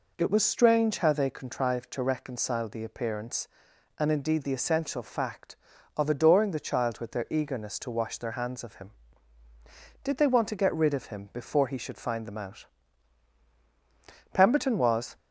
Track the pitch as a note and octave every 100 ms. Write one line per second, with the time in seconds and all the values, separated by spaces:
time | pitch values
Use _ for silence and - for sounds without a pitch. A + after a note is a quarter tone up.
0 | _ - E3+ G#3+ - - A#3 A3+ A3+ -
1 | D#3+ D3 C3+ - B2+ - C3 B2+ - -
2 | B2+ B2+ - B2 - A#2 A2+ A2 A2 -
3 | A#2 G#2+ A2+ - - _ _ _ _ -
4 | D3+ D3+ D3 D#3+ C#3 C3 - D#3+ D#3 C3
5 | - - B2+ - - - _ - _ -
6 | C#3+ C#3 D#3+ F#3 G#3+ D#3+ - C3+ A#2+ A2+
7 | A#2 B2 - D#3 D3 B2+ G#2+ - - A#2
8 | A2 - A#2 A2+ B2 B2+ A2+ - G#2 -
9 | - _ _ - - - - - - -
10 | - C4+ D4 A#3+ G#3 G3 G3 D#3+ D#3 C#3
11 | - G2+ G2 - - D3 C3 B2+ - A#2
12 | B2+ A2+ G#2+ G#2+ G2 G2 - _ _ _
13 | _ _ _ _ _ _ _ _ _ _
14 | - - _ - G3 C#4 C4+ G#3 B2 A2+
15 | - - _